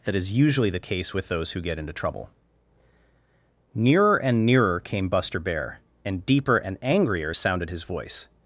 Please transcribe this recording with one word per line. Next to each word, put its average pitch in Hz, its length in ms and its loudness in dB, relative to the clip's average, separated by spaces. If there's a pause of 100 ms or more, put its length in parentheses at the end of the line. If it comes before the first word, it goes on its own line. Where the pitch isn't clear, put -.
That 98 100 -2
is 95 160 -2
usually 135 400 4
the 90 80 -4
case 90 360 -4
with 95 160 -4
those 80 240 -4
who 90 80 -4
get 82 180 -4
into 76 140 -8
trouble. 65 360 -6 (1500)
Nearer 170 420 4
and 120 280 2
nearer 113 340 4
came 95 300 -4
Buster 92 320 0
Bear, 80 400 -6 (240)
and 95 200 -4
deeper 135 320 2
and 95 240 -4
angrier 110 540 0
sounded 87 380 -2
his 85 120 -8
voice. - 440 -8 (180)